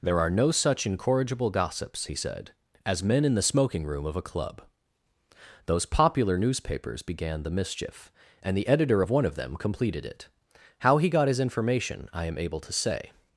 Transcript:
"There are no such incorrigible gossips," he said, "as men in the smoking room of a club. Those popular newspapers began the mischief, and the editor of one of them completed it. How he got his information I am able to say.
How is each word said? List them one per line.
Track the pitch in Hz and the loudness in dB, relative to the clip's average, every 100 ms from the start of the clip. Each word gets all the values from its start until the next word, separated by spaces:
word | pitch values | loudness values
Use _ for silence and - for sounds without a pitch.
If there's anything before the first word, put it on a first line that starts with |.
"There | 92 87 | 2 2
are | 82 | 4
no | 92 147 | 4 2
such | 165 151 135 | 2 2 0
incorrigible | - - - 131 127 123 120 | -2 0 0 0 0 0 0
gossips," | 95 90 - - - | 2 0 -2 -8 -8
he | - | -8
said, | 73 - 50 - _ _ _ | -6 -6 -8 -12 _ _ _
"as | - 90 | -4 0
men | 98 131 | 2 4
in | 147 | 4
the | 110 | 2
smoking | - 139 135 85 | 2 2 2 0
room | 76 71 | -4 -4
of | 76 | -4
a | 80 | -4
club. | - 85 - - - _ _ _ _ _ _ - - - | -4 -6 -6 -10 -20 _ _ _ _ _ _ -20 -20 -14
Those | - 85 | -2 -2
popular | - - 156 143 104 90 | 0 4 4 4 2 2
newspapers | 117 131 - 71 - 60 | 2 0 -4 -6 -6 -8
began | - 85 82 78 | -8 -6 -4 -4
the | 78 | -2
mischief, | 90 92 - - - - _ - _ | -4 -4 -6 -10 -12 -20 _ -20 _
and | 95 95 | -2 0
the | 104 | 2
editor | 147 147 104 | 2 4 2
of | 87 | 4
one | 135 104 | 2 0
of | 69 | -2
them | 65 76 | -8 -4
completed | 104 101 117 78 55 | -4 -2 -2 -2 -10
it. | - - _ _ - - _ | -14 -20 _ _ -20 -20 _
How | 127 151 | 4 6
he | 175 | 4
got | 156 139 | 4 2
his | 127 | 2
information | 127 - 113 123 - - - | 0 0 0 0 -2 -10 -10
I | 80 82 | -4 -4
am | 78 | -2
able | 85 78 | -4 -6
to | - | -6
say. | - 117 73 - _ _ | -4 -2 -4 -8 _ _